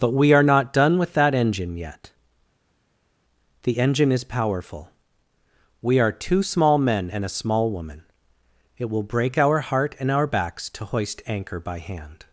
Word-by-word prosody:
But 120 Hz, -1 st, +1 dB
we 145 Hz, +2 st, +6 dB
are 145 Hz, -, +8 dB
not 140 Hz, -2 st, +4 dB
done 145 Hz, +5 st, +5 dB
with 175 Hz, -1 st, -2 dB
that 145 Hz, -2 st, +4 dB
engine 100 Hz, -8 st, -1 dB
yet. 85 Hz, -3 st, -13 dB, 1.5 s
The 120 Hz, -1 st, -1 dB
engine 135 Hz, +3 st, +3 dB
is 130 Hz, -1 st, 0 dB
powerful. 110 Hz, -7 st, -5 dB, 0.9 s
We 125 Hz, +2 st, +3 dB
are 110 Hz, -2 st, +3 dB
two 180 Hz, -, -1 dB
small 165 Hz, -7 st, +3 dB
men 110 Hz, -9 st, -1 dB
and 105 Hz, -2 st, -5 dB
a -, -, -6 dB
small 110 Hz, +3 st, -1 dB
woman. 80 Hz, -5 st, -11 dB, 0.7 s
It 120 Hz, -2 st, -6 dB
will 110 Hz, 0 st, -2 dB
break 120 Hz, +6 st, -2 dB
our 150 Hz, +2 st, +4 dB
heart 140 Hz, 0 st, -2 dB
and 135 Hz, 0 st, -1 dB
our 145 Hz, +2 st, +2 dB
backs 100 Hz, -, -4 dB
to 110 Hz, -, -11 dB
hoist 105 Hz, -1 st, -5 dB
anchor 95 Hz, -5 st, -7 dB
by 85 Hz, +1 st, -9 dB
hand. 80 Hz, -3 st, -13 dB
120 Hz, 170 wpm, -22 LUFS, 100-140 Hz, 1.5 s, are